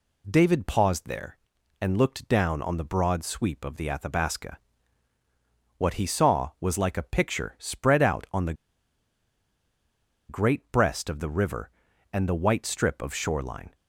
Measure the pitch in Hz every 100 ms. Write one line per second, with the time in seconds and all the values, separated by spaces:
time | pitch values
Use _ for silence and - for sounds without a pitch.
0 | _ _ 101 151 170 165 - - 101 82
1 | - 55 - _ _ _ _ _ 98 95
2 | 131 - - 113 87 78 - 85 76 95
3 | 90 87 - - 104 71 71 76 76 71
4 | - 85 80 - 50 - _ _ _ _
5 | _ _ _ _ _ _ _ _ 87 -
6 | 95 - 156 80 65 _ 90 90 95 85
7 | - - - - 57 _ - - 131 143
8 | 120 64 - 95 85 78 _ _ _ _
9 | _ _ _ _ _ _ _ _ _ _
10 | _ _ - - 110 143 _ 123 95 -
11 | - 76 80 80 98 57 53 _ _ _
12 | _ 98 92 87 95 110 - - 98 -
13 | 67 - - 76 64 50 50 _